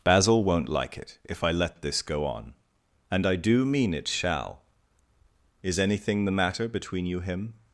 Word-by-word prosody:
"Basil 100 +5 +7
won't 85 -4 +1
like - - -2
it - - -15
if - - -9
I 85 - +4
let 85 0 -1
this 70 -1 0
go 75 -1 -3
on; 70 - -7 0.6
and 95 +1 +1
I 95 -1 +3
do 115 +8 +3
mean 135 -8 +2
it 75 - -6
shall. - - -2 1.0
Is 90 0 -2
anything 105 +1 +1
the 95 - 0
matter 95 +4 +1
between 95 -4 -5
you 90 0 -3
him?" 95 +5 -6
95 Hz, 180 wpm, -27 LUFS, 90-105 Hz, 1.0 s, Basil